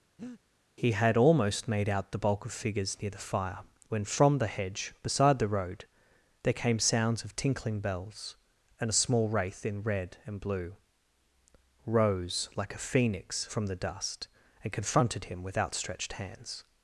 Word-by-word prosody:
He 120 -1 +3
had 115 +2 +4
almost 120 -7 +6
made 105 -2 0
out 100 -1 -2
the 110 -1 -5
bulk 100 +1 +1
of 120 - -8
figures 105 -4 -2
near 105 -1 -4
the 95 0 -11
fire 100 -1 -4 0.2
when 110 -2 -2
from 140 +6 +5
the 115 - +1
hedge 100 +1 -5
beside 140 -1 +5
the 110 -1 0
road 95 -3 -4 0.6
there - - +3
came 115 -2 +1
sounds 115 +1 +3
of 105 - -12
tinkling 125 -6 -1
bells 100 +1 -6 0.4
and 120 - -2
a 105 - +6
small 115 -3 +3
wraith 100 -3 -2
in 100 -2 -4
red 100 -5 -3
and 105 -2 -9
blue 95 -1 -5 1.1
rose 100 -6 +2
like - - -5
a - - -7
Phoenix 115 -7 +1
from 110 -3 -3
the 95 -2 -5
dust - - -5 0.4
and - - -5
confronted 105 -2 +1
him 90 0 -9
with 95 - -9
outstretched - - -2
hands. - - -10
105 Hz, 165 wpm, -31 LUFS, 100-115 Hz, 1.1 s, almost